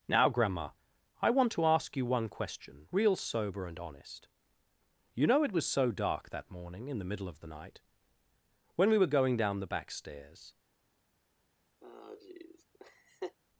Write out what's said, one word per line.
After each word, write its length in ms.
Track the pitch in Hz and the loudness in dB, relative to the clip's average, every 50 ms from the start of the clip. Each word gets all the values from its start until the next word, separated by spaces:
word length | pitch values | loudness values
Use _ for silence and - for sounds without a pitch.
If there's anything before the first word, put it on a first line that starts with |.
| _ | _
"Now, 220 | - 147 113 127 156 | 2 4 6 6 4
grandma, 420 | 113 120 113 101 92 85 78 73 - _ _ _ _ _ _ _ _ _ | 4 4 2 2 2 -2 -4 -6 -10 _ _ _ _ _ _ _ _ _
I 80 | - 220 | 2 4
want 220 | 247 269 254 226 | 6 6 4 4
to 140 | - - 165 | 2 2 4
ask 300 | 160 160 160 - - - | 4 4 4 2 -2 -4
you 120 | 139 127 | -2 0
one 200 | 120 127 120 113 | 2 2 2 0
question, 640 | 104 - - 107 - - - - - 69 69 76 _ | -2 -2 -4 -4 -4 -4 -12 -14 -16 -18 -20 -14 _
real 280 | - 196 226 214 190 | 0 2 2 2 2
sober 500 | - - - - 117 107 101 95 101 92 | 0 -4 -4 -2 -2 -2 -2 -4 -6 -6
and 100 | 87 82 | -6 -8
honest. 520 | 85 87 80 71 69 - - - - - _ _ _ _ _ _ _ _ _ _ _ _ _ _ _ _ _ _ | -8 -10 -10 -12 -14 -16 -18 -18 -18 -20 _ _ _ _ _ _ _ _ _ _ _ _ _ _ _ _ _ _
You 140 | 117 135 | 0 2
know 160 | 180 254 294 311 | 4 4 4 2
it 80 | 247 | 2
was 140 | 190 170 - | 0 -2 -2
so 260 | - - 147 131 123 | 0 0 0 0 0
dark 380 | 101 110 104 92 78 73 - - | 0 0 0 0 0 -2 -4 -10
that 220 | - 78 - _ | -10 -10 -10 _
morning 360 | 92 87 87 87 90 95 117 | -12 -10 -10 -10 -10 -10 -8
in 120 | 143 139 107 | -6 -6 -6
the 100 | 92 90 | -4 -4
middle 180 | 104 95 98 | -4 -6 -6
of 120 | 92 80 - | -8 -8 -12
the 80 | - | -14
night, 360 | 80 78 78 82 - _ - _ _ _ _ _ _ _ _ _ _ _ _ _ _ _ _ _ _ _ | -12 -12 -12 -14 -16 _ -20 _ _ _ _ _ _ _ _ _ _ _ _ _ _ _ _ _ _ _
when 160 | - 190 220 | 2 4 4
we 80 | 220 214 | 6 4
were 80 | 190 | 4
going 300 | 147 139 139 131 127 123 | 4 4 4 4 4 4
down 220 | 113 110 101 98 98 | 2 2 2 0 -2
the 80 | 98 | -4
back 220 | 85 101 82 80 - | -4 -4 -6 -6 -8
stairs? 640 | - - _ 80 73 71 71 71 80 - - - _ _ _ _ _ _ _ _ _ _ _ _ _ _ _ _ _ _ _ _ _ _ _ _ _ _ 127 120 117 117 110 107 104 104 104 95 92 - - - - _ _ _ _ _ - - _ _ _ _ _ _ 185 - _ _ _ _ _ | -14 -12 _ -12 -12 -12 -14 -16 -20 -20 -20 -20 _ _ _ _ _ _ _ _ _ _ _ _ _ _ _ _ _ _ _ _ _ _ _ _ _ _ -20 -20 -18 -18 -16 -16 -16 -16 -16 -20 -18 -18 -18 -20 -20 _ _ _ _ _ -20 -20 _ _ _ _ _ _ -8 -8 _ _ _ _ _